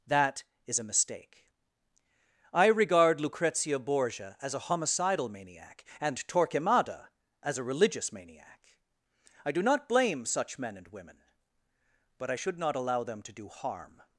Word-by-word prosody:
That 145 -2 +2 0.2
is 120 -1 +2
a - - -9
mistake. 105 -2 0 1.1
I - - +7
regard 170 -8 +6
Lucrezia 155 -1 0
Borgia 120 -7 -3
as 135 0 -5
a 140 - -4
homicidal 175 -1 0
maniac, 95 -5 -18 0.2
and 150 -4 -2
Torquemada 175 -3 +1 0.3
as 145 -2 -3
a 130 - -5
religious 140 - +1
maniac. 85 -4 -20 0.7
I 145 - 0
do 175 - -1
not 285 +6 +2
blame 230 - +2
such 115 - -2
men 115 -6 -7
and 90 -2 -20
women. - - -18 1.0
But 130 0 -8
I 130 - -1
should 180 +8 -5
not 150 -4 -2
allow 125 -2 -1
them 115 -3 -10
to - - -14
do - - -15
harm. - - -10
140 Hz, 150 wpm, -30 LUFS, 120-170 Hz, 1.1 s, I